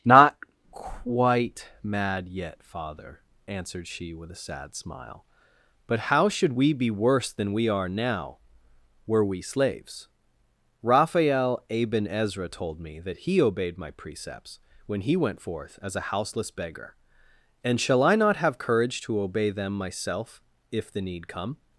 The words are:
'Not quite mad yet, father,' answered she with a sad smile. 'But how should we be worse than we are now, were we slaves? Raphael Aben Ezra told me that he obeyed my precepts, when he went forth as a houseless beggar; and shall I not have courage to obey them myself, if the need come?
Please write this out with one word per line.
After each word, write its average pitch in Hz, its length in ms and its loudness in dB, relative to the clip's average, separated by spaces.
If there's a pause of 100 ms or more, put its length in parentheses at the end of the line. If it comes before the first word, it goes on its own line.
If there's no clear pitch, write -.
'Not 135 320 10 (360)
quite 123 960 -2 (140)
mad 98 440 -4
yet, 90 360 -10
father,' 78 580 -12 (260)
answered 90 400 -10
she 85 280 -10
with 82 160 -14
a - 140 -16
sad 69 300 -12
smile. 65 500 -14 (600)
'But 117 140 0 (120)
how 156 160 6
should 185 260 0
we 135 200 4
be 123 180 0
worse 117 440 2
than 101 180 -2
we 113 160 0
are 95 220 0
now, 98 480 -4 (680)
were 110 200 2
we 92 160 -4
slaves? - 680 -4 (760)
Raphael 135 880 2
Aben 110 380 0
Ezra 98 400 -2
told 82 320 -8
me 78 220 -12
that 90 180 -8
he 180 220 2
obeyed 90 360 0
my 78 140 -10
precepts, - 680 -14 (260)
when 101 160 -4
he 147 160 2
went 113 240 -2
forth 78 400 -10
as 98 160 -6
a - 140 -6
houseless 104 380 -2
beggar; 82 460 -10 (680)
and 120 160 0
shall 127 240 4
I 175 140 6
not 214 220 4
have 151 200 0
courage 120 440 0
to 107 180 -2
obey 104 300 0
them 98 240 -4
myself, 95 680 -6 (300)
if 110 220 -4
the 101 80 -4
need 90 260 -8
come? 98 300 -8 (200)